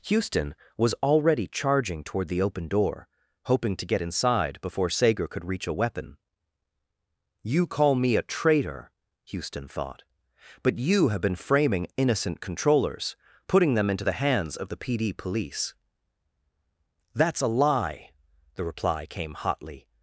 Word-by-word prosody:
Houston 200 - 0 0.2
was 115 0 +3
already 155 +2 +4
charging 130 - 0
toward 95 +5 -4
the 90 +1 -1
open 95 -4 -2
door, 100 +4 0 0.4
hoping 120 -6 +1
to - - -5
get 90 - 0
inside 105 +8 +1
before 95 -1 -2
Sager 115 +3 +3
could 85 - -9
reach 95 +1 -5
a - - -1
weapon. 115 +2 -3 1.3
You 165 +11 +1
call 145 -3 +4
me 125 -2 +3
a - - +3
traitor, 145 - +1 0.4
Houston 70 -1 -8
thought, - - -8 0.6
but - - +2
you 170 +6 +4
have 100 -4 -2
been 100 -3 +1
framing 130 - +2
innocent 115 -9 +1
Controllers, 145 - +1 0.3
putting 180 -9 +5
them 105 -2 +2
into 95 - -3
the - - 0
hands 125 - +1
of - - -7
the - - -7
P 125 -2 -3
D 110 -3 -1
Police. 95 -5 -4 1.4
That's - - +2
a - - +2
lie! 130 0 +1 0.4
the 90 - -5
reply 85 - -3
came 80 -2 -8
hotly. 75 -5 -6
110 Hz, 145 wpm, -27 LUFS, 90-140 Hz, 1.4 s, putting